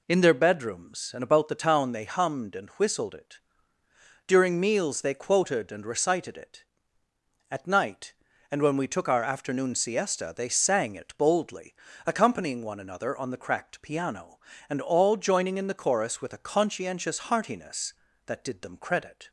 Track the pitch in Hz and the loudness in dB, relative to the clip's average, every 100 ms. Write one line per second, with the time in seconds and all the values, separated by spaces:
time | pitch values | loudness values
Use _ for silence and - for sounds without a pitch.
0 | - 175 175 135 165 175 117 87 87 - | 2 6 6 8 4 4 -2 -8 -14 -14
1 | - 123 123 151 156 147 160 151 131 113 | -12 -10 4 4 4 -2 2 2 2 -4
2 | 107 - 175 143 107 92 98 - 214 - | -6 -2 0 -2 -8 -10 -14 -4 -2 -2
3 | 107 85 _ - _ _ _ _ _ _ | -6 -8 _ -20 _ _ _ _ _ _
4 | _ _ - 185 185 175 196 208 160 127 | _ _ 4 6 6 2 2 2 0 0
5 | 139 139 - 196 175 127 98 104 104 117 | -4 -4 2 2 4 -2 -4 -10 -8 -4
6 | - 185 120 82 78 - _ _ _ _ | 0 -2 -4 -14 -20 -20 _ _ _ _
7 | _ _ _ _ _ 135 170 196 127 92 | _ _ _ _ _ -10 0 0 0 -6
8 | - _ _ _ _ 143 147 139 131 185 | -18 _ _ _ _ 2 2 2 0 -2
9 | 175 123 117 131 - 127 131 117 - 117 | 2 0 0 -4 -4 -4 -4 -4 -2 -4
10 | 190 - 82 85 120 - - 196 127 92 | -4 -6 -8 -6 -2 0 2 0 -2 -8
11 | - - 147 170 - 87 85 _ - - | -16 2 4 4 0 -12 -18 _ -20 -8
12 | - 165 233 247 170 120 113 101 95 92 | -6 4 4 4 -4 -4 -8 -10 -10 -8
13 | 117 135 127 127 - 113 - - - 151 | -6 -6 -6 -8 -4 -4 -4 -20 -8 -4
14 | 175 98 82 _ - - - 143 127 170 | -4 -6 -14 _ -20 -20 -6 -6 2 4
15 | 196 214 196 185 185 190 196 190 151 117 | 4 2 2 2 2 -4 -6 -2 0 0
16 | 113 - 127 - - 202 208 - 185 180 | 0 -6 -10 -12 -2 0 0 -2 -6 -4
17 | 170 151 - 233 202 98 76 - - _ | -6 -6 -2 -2 -2 -10 -10 -10 -10 _
18 | _ _ - 113 - 113 95 90 - 175 | _ _ -10 -8 -8 -10 -14 -14 -4 -4
19 | - _ - | -4 _ -20